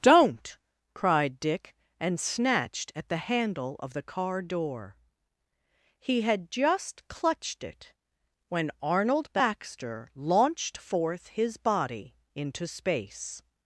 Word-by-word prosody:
"Don't!" 325 +7 +8 0.4
cried 150 -8 +3
Dick, 155 +5 -2 0.2
and 170 +1 0
snatched 245 +6 +1
at 155 - -9
the 170 - 0
handle 190 - -1
of 135 -2 -9
the 145 - -4
car 185 +4 -3
door. 150 - -5 1.0
He 250 -3 +1
had 210 -6 +1
just 310 - +1
clutched 325 -2 -1
it, - - -13 0.6
when 165 -4 -1
Arnold 210 - +2
Baxter 125 - -1
launched 195 - +3
forth 175 -1 -2
his 225 +1 -1
body 130 - -1 0.2
into 145 +4 -5
space. 160 - -4
175 Hz, 115 wpm, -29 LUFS, 145-230 Hz, 1.0 s, Don't